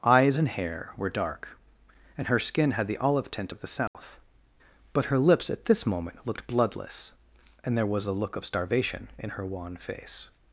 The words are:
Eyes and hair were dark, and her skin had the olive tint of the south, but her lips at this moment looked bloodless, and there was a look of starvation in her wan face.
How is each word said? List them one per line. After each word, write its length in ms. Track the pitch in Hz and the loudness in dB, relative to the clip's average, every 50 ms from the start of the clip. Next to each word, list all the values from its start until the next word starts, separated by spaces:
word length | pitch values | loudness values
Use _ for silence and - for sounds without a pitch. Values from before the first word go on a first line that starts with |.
| - | 6
Eyes 320 | 117 123 127 135 139 131 | 8 8 8 8 6 4
and 120 | 151 160 | 2 0
hair 440 | 127 - - 90 82 82 85 - - - | 0 0 -4 -4 -4 -6 -8 -10 -12 -8
were 120 | - 101 95 | -4 -4 -4
dark, 480 | - 104 92 80 71 - - - - - _ _ _ _ _ _ _ _ - - - | -2 -2 -2 -2 -4 -8 -14 -18 -18 -20 _ _ _ _ _ _ _ _ -20 -16 -10
and 100 | - 135 | -8 -2
her 120 | - 127 113 | 0 0 0
skin 320 | - - - - 151 143 | 0 0 0 2 2 2
had 160 | 110 107 107 | 2 0 -2
the 100 | 98 107 | -2 -2
olive 320 | - 127 139 143 139 113 - | 0 0 2 2 0 -2 -4
tint 240 | - - 98 - | -6 -6 -6 -8
of 80 | 82 - | -8 -10
the 60 | - | -6
south, 520 | - - - 123 104 _ - - - - - - _ _ _ _ _ _ _ - - _ _ _ - | -6 -2 -2 -2 -4 _ -12 -20 -20 -20 -20 -20 _ _ _ _ _ _ _ -20 -20 _ _ _ -2
but 140 | _ 143 127 | _ 0 0
her 120 | - 143 131 | 2 2 4
lips 320 | 135 170 170 - - - | 6 6 6 6 4 -4
at 140 | - - - | -4 -4 4
this 200 | - 220 - - | 4 4 4 4
moment 400 | 113 98 87 85 87 - - - | 2 0 0 -4 -6 -10 -8 -6
looked 220 | 120 107 - - | -6 -6 -6 -6
bloodless, 640 | - 120 120 120 101 - 101 - - - - - - - _ _ _ _ _ - - _ _ - | -2 2 2 2 2 0 -8 -10 -10 -10 -10 -12 -12 -14 _ _ _ _ _ -20 -20 _ _ -4
and 120 | 131 120 | 0 0
there 100 | 117 110 | 2 2
was 200 | 101 104 104 98 | 2 0 0 0
a 60 | 101 | -2
look 240 | 95 98 107 98 - | -2 -2 -4 -4 -6
of 80 | 104 - | -4 -4
starvation 640 | - - 92 90 90 113 127 127 - - - - - - - | -2 -2 -2 0 2 0 0 0 0 -6 -8 -12 -14 -14 -10
in 120 | - 104 | -10 -10
her 140 | - - 95 | -8 -6 -6
wan 320 | 95 95 92 87 87 90 | -6 -6 -8 -8 -10 -10
face. 520 | 87 - - - - - - - - - - _ _ _ _ | -10 -10 -10 -10 -8 -6 -2 -2 -2 -2 -4 _ _ _ _